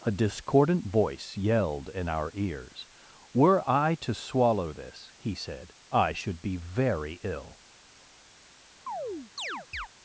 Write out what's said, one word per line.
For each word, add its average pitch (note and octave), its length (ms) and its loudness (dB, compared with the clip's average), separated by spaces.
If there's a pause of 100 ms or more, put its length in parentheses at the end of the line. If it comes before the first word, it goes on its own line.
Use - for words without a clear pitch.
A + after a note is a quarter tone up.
a A#2 80 2
discordant C#3 760 2
voice F2+ 520 0
yelled F#2+ 520 2
in F#2 180 -4
our D#2 260 -2
ears. D#2+ 540 -6 (460)
"Were E3+ 360 6
I D3+ 280 4
to - 180 -4
swallow A2 580 2
this,' C2 440 -14
he G#2+ 180 -4
said, - 380 -10 (180)
'I F#2 220 4
should E2+ 280 -6
be F#2+ 140 -4
very F2 720 -2
ill!'" D#2 340 -8 (2500)